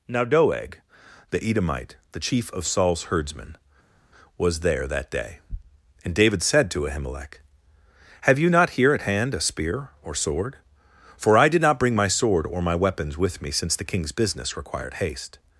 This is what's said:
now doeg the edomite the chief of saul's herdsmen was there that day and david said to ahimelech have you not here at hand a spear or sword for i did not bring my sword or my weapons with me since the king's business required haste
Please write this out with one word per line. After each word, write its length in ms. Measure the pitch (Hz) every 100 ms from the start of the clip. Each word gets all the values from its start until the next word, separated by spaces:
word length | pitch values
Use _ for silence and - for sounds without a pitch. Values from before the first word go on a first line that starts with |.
| -
now 180 | 120
doeg 520 | 120 151 135 60 55 - _ _ - - _
the 140 | -
edomite 520 | 113 110 85 65 62 - _
the 80 | 90
chief 320 | - 127 113
of 120 | 92
saul's 380 | 85 - 92 85
herdsmen 520 | - 87 73 60 52 - _ _ _ _ _ _ _ -
was 220 | 87 80
there 260 | 85 69 67
that 240 | 69 65
day 280 | 64 55 - _ - - _ _ _
and 100 | -
david 280 | 87 110 98
said 280 | - 151 101
to 160 | 85 71
ahimelech 540 | 71 67 67 71 - _ _ _ _ _ _ - -
have 160 | - 135
you 120 | 175
not 200 | 170 175
here 240 | - 127
at 80 | 143
hand 320 | - 101 127
a 60 | 98
spear 500 | - - 82 120 139 _
or 120 | -
sword 420 | 73 - 73 117 - _ _ _ _ - -
for 220 | 110 110
i 100 | 151
did 140 | 170
not 160 | 156 139
bring 180 | 123
my 140 | 113 98
sword 380 | - 117 90 -
or 160 | 90
my 120 | 87
weapons 440 | 85 95 92 76 78
with 240 | 92 -
me 80 | -
since 260 | - 87 -
the 80 |
king's 280 | - 98 76
business 440 | - 110 - - -
required 380 | - 67 65
haste 460 | - 87 62 - - _